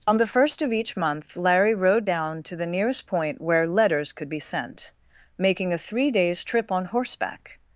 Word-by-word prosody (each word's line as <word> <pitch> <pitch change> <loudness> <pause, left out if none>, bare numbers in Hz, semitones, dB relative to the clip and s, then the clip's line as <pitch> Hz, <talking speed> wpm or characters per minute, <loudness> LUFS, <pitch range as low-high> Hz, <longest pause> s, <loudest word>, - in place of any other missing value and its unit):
On 210 +1 +5
the 230 - +4
first 275 +7 +2
of 265 -6 0
each 225 -1 -2
month 155 -2 -3
Larry 185 +5 +4
rode 200 +3 +3
down 160 -3 -2
to 180 - -8
the 170 0 -5
nearest 215 +9 0
point 160 -6 -3
where 165 0 +3
letters 170 -6 +2
could 150 -3 -10
be 155 0 -5
sent, 145 - -4 0.5
making 190 -1 +1
a 170 - -1
three 255 - -1
days' 175 -5 +1
trip 230 -3 -1
on 185 0 0
horseback. 240 +6 -5
185 Hz, 195 wpm, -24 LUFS, 165-225 Hz, 0.5 s, On